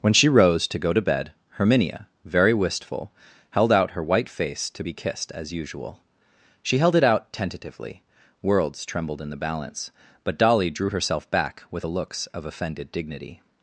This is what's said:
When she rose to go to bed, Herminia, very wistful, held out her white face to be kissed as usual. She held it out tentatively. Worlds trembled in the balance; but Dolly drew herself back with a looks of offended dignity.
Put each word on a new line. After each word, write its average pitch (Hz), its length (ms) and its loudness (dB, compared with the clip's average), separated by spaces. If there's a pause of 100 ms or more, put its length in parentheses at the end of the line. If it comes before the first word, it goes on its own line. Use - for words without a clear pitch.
When 107 120 4
she 139 140 4
rose 92 400 6
to 87 120 -6
go 85 140 0
to 107 80 2
bed, 73 300 -2 (200)
Herminia, 101 560 0 (180)
very 92 300 4
wistful, - 560 -4 (400)
held 113 200 4
out 95 200 4
her 85 120 -6
white 95 240 0
face - 440 -6
to - 120 -10
be 80 120 -6
kissed - 400 -8
as 80 180 -10
usual. 73 480 -10 (640)
She - 140 0
held 170 180 4
it 165 80 6
out 117 300 2
tentatively. 82 680 -8 (400)
Worlds 92 440 0
trembled 78 360 -6
in 76 80 -8
the 73 60 -8
balance; 80 560 -8 (320)
but 90 140 -4
Dolly 113 320 4
drew 95 220 -2
herself 87 420 -4
back 82 400 -2
with - 160 -6
a 85 40 -4
looks 85 400 -6
of 80 160 -10
offended 76 460 -8
dignity. 76 500 -10 (240)